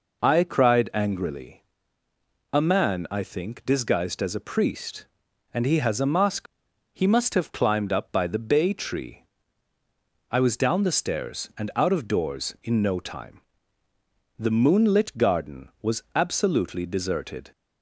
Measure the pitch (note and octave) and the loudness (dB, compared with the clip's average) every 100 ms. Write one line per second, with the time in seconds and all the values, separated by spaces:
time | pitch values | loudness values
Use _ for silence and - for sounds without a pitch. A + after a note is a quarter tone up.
0 | _ _ B2 D#3+ F3 - B2+ A#2+ A2 G#2+ | _ _ 2 2 2 4 6 4 2 -2
1 | G#2 F#2 E2+ C#2 B1+ - _ _ _ _ | -2 -2 -4 -6 -12 -18 _ _ _ _
2 | _ _ _ _ _ C#3+ D#3+ F#3+ C3+ F2+ | _ _ _ _ _ 0 2 2 2 0
3 | F2 G2+ G2 F#2+ F#2 B2 - C3+ A#2 F#2+ | -4 -4 -4 -6 -8 -8 -2 -2 2 0
4 | F2+ - F#2+ G2+ - - E3 - - - | 0 -4 -4 -4 -4 0 0 -2 -12 -16
5 | - _ _ _ _ A#2+ B2 D#3 B2 G#2+ | -20 _ _ _ _ -4 0 0 0 0
6 | C#3 E3 G3+ - - _ _ _ _ - | 0 2 0 -2 -14 _ _ _ _ -2
7 | F#3 A3+ A#3+ F#3+ - - A#2 G#2+ G2+ F#2+ | 2 2 2 -2 -2 0 0 2 0 -2
8 | - G2 F2+ G#2 A2+ D3 F3+ G3 - E2+ | 0 -2 0 -4 2 2 2 -2 -6 -6
9 | A#1+ A#1 _ _ _ _ _ _ _ _ | -8 -16 _ _ _ _ _ _ _ _
10 | _ _ _ B2+ B2+ A2 B2+ F3+ F#3+ - | _ _ _ 0 2 2 0 2 0 -2
11 | - D#2+ A#1+ - - - G#2+ - D#3+ F#3 | -2 -4 -6 -10 -14 -8 -6 0 0 0
12 | G#2+ G2+ D2+ C#2 - - - A2+ G2+ F#2 | 0 -2 -2 -6 -10 -10 -2 0 2 0
13 | - D2 A1+ - _ _ _ _ _ _ | -6 -12 -14 -20 _ _ _ _ _ _
14 | _ _ _ - A2 A2+ C3 G3 A3+ G3 | _ _ _ -4 0 4 6 6 4 2
15 | G#2+ - A2 E2+ D2 C2+ C2+ _ G#2+ A2+ | 0 0 2 2 -4 -14 -16 _ -4 -4
16 | _ D3 F3 - G3+ C#3+ F2 F#2 F2 F#2+ | _ -2 -2 0 0 2 0 -4 -4 -4
17 | F#2 E2 - C2 C2+ _ _ _ | -2 -4 -4 -12 -14 _ _ _